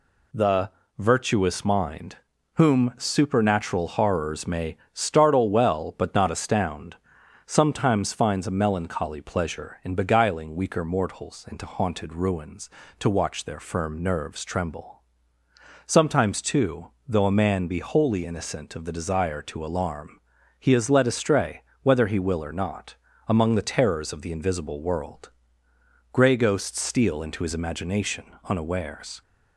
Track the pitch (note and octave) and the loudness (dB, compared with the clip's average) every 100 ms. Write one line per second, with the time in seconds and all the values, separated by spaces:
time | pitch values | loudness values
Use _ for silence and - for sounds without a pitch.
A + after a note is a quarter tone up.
0 | _ _ _ G#2+ G2+ F#2+ G2 _ _ - | _ _ _ 0 4 4 0 _ _ -2
1 | G#2 B2+ - A2+ F#2 - G2+ G2+ D#2 D2+ | 2 2 4 2 2 0 0 0 0 -8
2 | E2 - _ _ _ - D#3+ C3 B2 - | -14 -18 _ _ _ 2 4 4 2 -2
3 | - - C#3+ B2+ G#2+ G#2 - F#2+ E2+ - | -2 0 2 4 4 2 0 -4 -2 0
4 | G#2+ F2+ D2+ D2+ - E2+ D#2+ - _ - | 2 2 -2 -6 -4 -4 -4 -8 _ -8
5 | - D3+ D3+ C#3 A2 G#2+ A#2+ D#2 E2+ - | 0 4 6 6 4 4 4 0 -6 -4
6 | F#2 G#2 F#2 D#2+ - A2 E2+ D2 E2 - | 0 2 2 0 -2 0 0 -6 -14 -18
7 | _ _ _ _ - - D3+ - C3+ G#2+ | _ _ _ _ -2 2 2 2 2 2
8 | F#2+ - A2 F#2+ F2+ F#2+ G#2 F#2 E2 - | 0 0 0 2 -2 0 2 0 -4 -6
9 | D#2+ D2+ - F#2 E2 - - - F#2 F#2 | -6 -8 -4 -2 -2 -6 -14 -12 -4 -4
10 | F#2+ A2+ A2+ D#2+ D#2+ D#2+ F#2+ F#2 E2 F#2 | 4 4 4 0 -8 -4 -4 -2 -2 -2
11 | F2+ - D#2+ - - - F2 - F#2+ - | -2 -6 -16 -16 -16 -14 -10 -4 -4 -4
12 | D#2 E2 F#2 E2+ D2+ G#2 - - - _ | -10 -2 -2 -2 -8 -16 -18 -20 -20 _
13 | A2 G2 F2 - - D2+ - F#2 D#2+ D#2 | 0 2 0 -4 -12 -14 -6 -4 -4 -4
14 | F2+ F2 D2 - - F#2+ E2+ D#2+ - - | -2 -2 -4 -10 -6 -4 -4 -8 -16 -20
15 | _ _ _ _ _ _ - - - E3 | _ _ _ _ _ _ -20 -20 2 4
16 | D#3 D3 G#2+ - - D3+ F#2+ E2 - _ | 4 4 2 0 -2 0 0 -4 -14 _
17 | - G#2+ G2 G2+ G#2+ G2 F2 F2+ - D#3 | -2 2 4 4 4 2 -2 -6 0 2
18 | D3+ G2 E2+ E2 - D#2 D2 - E2 E2 | 2 0 -4 -8 -10 -12 -12 -12 -10 -8
19 | E2 F#2 F2 D2 - D#2+ D#2 F2 F2+ D2 | -2 0 0 -4 -10 -10 -6 -2 -4 -6
20 | D#2 - _ _ _ _ - B2 A2+ C#3 | -14 -20 _ _ _ _ 2 2 4 2
21 | A#2+ - - D3 D#2+ D#2 _ _ C3 B2+ | 2 -2 0 0 0 -8 _ _ 2 4
22 | G#2+ G#2 F#2 F2 D2+ E2 F#2 - - - | 2 0 0 -2 -4 -6 -6 -8 -18 -20
23 | _ _ - A2 A2+ A2 - - A#2 D#2+ | _ _ 2 4 4 2 0 0 2 0
24 | D#2 D#2 E2+ E2 F#2 F2+ D2+ D2 E2 E2+ | -6 -10 -8 -4 -2 -2 -6 -6 -4 -4
25 | D2 - - _ _ _ _ _ _ _ | -6 -16 -20 _ _ _ _ _ _ _
26 | _ - C3 B2+ A#2 G2 - - - C3 | _ 4 4 6 2 0 -4 -8 -4 0
27 | G#2+ D2+ D#2+ - E2+ E2 E2 D#2 E2+ G2+ | 0 0 -8 -6 -4 -4 -4 -6 -4 -2
28 | G2+ - - - - F#2+ D#2+ F2+ D#2 D2 | -4 -8 -14 -20 -6 -4 -2 -4 -6 -12
29 | - - _ _ _ | -16 -18 _ _ _